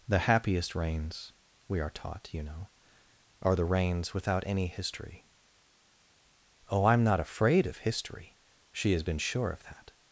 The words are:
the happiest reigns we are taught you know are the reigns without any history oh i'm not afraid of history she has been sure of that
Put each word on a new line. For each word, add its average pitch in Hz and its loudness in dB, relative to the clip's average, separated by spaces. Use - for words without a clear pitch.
the 98 4
happiest 104 2
reigns 80 -4
we 98 -2
are 76 -2
taught - -10
you 80 -4
know 78 -10
are 95 6
the 85 2
reigns 90 0
without 95 0
any 98 0
history - -10
oh 101 2
i'm 117 6
not 101 4
afraid 113 2
of - -10
history - -6
she - 0
has 82 2
been 80 -2
sure 117 -2
of - -10
that - -20